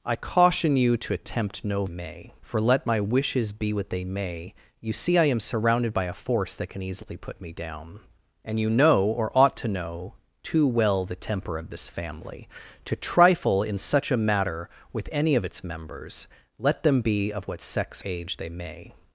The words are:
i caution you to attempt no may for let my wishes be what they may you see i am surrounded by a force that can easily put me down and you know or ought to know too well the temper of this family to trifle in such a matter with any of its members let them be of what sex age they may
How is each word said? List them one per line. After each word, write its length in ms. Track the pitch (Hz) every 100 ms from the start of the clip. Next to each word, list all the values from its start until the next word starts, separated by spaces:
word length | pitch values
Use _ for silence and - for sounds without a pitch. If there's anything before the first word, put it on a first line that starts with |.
i 120 | -
caution 600 | 117 - 180 180 175 160 135
you 200 | 123 120
to 160 | -
attempt 500 | 95 - 120 104 -
no 220 | 104 101 95
may 420 | 87 85 82 - -
for 180 | - 110
let 280 | 113 127 120
my 120 | 113
wishes 520 | 104 127 139 131 107
be 200 | 104 107
what 180 | 104 98
they 140 | 92
may 500 | 92 98 92 85 85 - - _
you 120 | 110
see 240 | 107 - 175
i 100 | 156
am 120 | 120
surrounded 560 | - 113 117 120 117
by 120 | 104 90
a 80 |
force 420 | - - 117 95 -
that 140 | 90
can 120 | 98
easily 340 | 95 92 - 85
put 240 | - -
me 120 | 87
down 480 | 82 82 78 80 101 - _ _ _
and 140 | - 110
you 100 | 110
know 360 | 113 156 117
or 260 | 101 110 110 131
ought 180 | 135 -
to 100 | 120
know 480 | 95 85 85 92 - _ _
too 240 | - 160 143
well 400 | 117 107 98 95
the 80 |
temper 420 | 98 - 98 - 80
of 140 | 85
this 180 | 85 -
family 600 | - 82 78 80 - - - - -
to 120 | - -
trifle 680 | - - 175 175 120 98
in 160 | 107 101
such 320 | - 143 -
a 80 | 123
matter 520 | 107 104 95 82 85 - -
with 160 | 117 -
any 240 | 147 160 131
of 80 |
its 180 | 95 -
members 640 | 87 82 80 71 78 - - - _ _
let 240 | 123 -
them 180 | 147 135
be 320 | 110 104 101
of 140 | 101 95
what 160 | 87
sex 400 | - 113 95 -
age 320 | 101 87 85 -
they 140 | 85
may 420 | 85 82 80 107 - _